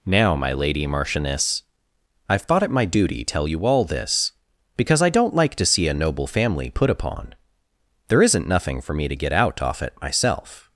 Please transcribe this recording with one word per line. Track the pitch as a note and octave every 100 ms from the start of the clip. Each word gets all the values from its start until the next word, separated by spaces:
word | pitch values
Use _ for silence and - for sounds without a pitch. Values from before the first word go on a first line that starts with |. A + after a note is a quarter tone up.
Now, | - G2 G#2+
my | D2+ C2+
Lady | C2+ D2 D2 D2
Marchioness, | C#2+ C#2+ - C#2+ C#2 - - _ _ _ _ _ _ -
I've | G2
thought | - F3
it | G3
my | C3
duty | G2+ G#2 F#2 A#1
tell | - D#2 D2+
you | D#2+
all | A2 C3+
this | F2 C#2+ - - - _ _ _ _ -
because | A#2+ D#3
I | F3
don't | G3 A#3+
like | E3+ D#3
to | -
see | F2+ - E2
a |
noble | D2 D#2+ C#2 C#2
family | G#2 A#2 D2+ B1+
put | - C3+
upon. | G2+ D#2 - - - _ _ _ _ _ _ _
There | B2
isn't | A3+ F2+ D2+
nothing | F2+ - C2
for | -
me | D2+ C#2+
to |
get | C#2 C#2+
out | D#2 A#2+ -
off | C2 -
it | B1+ -
myself. | C#2+ - B2+ - - - _